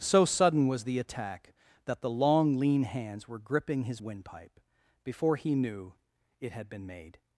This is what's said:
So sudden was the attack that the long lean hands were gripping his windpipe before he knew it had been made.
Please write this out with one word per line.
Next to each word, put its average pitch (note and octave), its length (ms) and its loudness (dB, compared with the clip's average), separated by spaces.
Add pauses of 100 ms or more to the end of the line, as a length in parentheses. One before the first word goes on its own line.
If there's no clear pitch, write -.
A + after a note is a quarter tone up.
So F#3+ 240 6
sudden D#3 420 4
was B2+ 160 -2
the B2 140 -4
attack G#2 560 -8 (320)
that - 160 -4
the B2+ 80 -4
long C#3+ 480 4
lean C#3 260 2
hands G#2+ 440 -8
were A#2 100 -12
gripping C3+ 460 -2
his A2+ 180 -8
windpipe G2 640 -14 (420)
before D#3 320 0
he D3 200 -2
knew G#2 400 -4 (440)
it B2 140 -10
had G#2+ 160 -12
been G2 180 -12
made. E2+ 320 -16 (180)